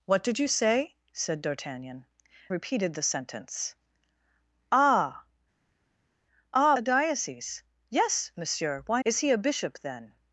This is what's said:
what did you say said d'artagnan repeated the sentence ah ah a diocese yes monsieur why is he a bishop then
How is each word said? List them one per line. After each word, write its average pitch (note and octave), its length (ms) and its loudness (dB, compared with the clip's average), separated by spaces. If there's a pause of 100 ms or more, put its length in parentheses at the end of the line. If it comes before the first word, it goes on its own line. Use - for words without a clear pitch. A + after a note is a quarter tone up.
what F#3+ 180 2
did A#3 160 -2
you C#4+ 80 2
say B3 480 2 (180)
said D3+ 300 -4
d'artagnan C3 640 -8 (400)
repeated F#3 460 -2
the D3+ 80 -6
sentence - 760 -6 (960)
ah B3 540 4 (1300)
ah C#4+ 240 6
a B3 60 0
diocese B3+ 840 -2 (260)
yes G4 460 0
monsieur D3+ 500 -4
why A#3+ 180 0
is A#3 160 0
he D4 100 2
a A#3 80 4
bishop G3+ 400 -2
then A#2+ 340 -10 (200)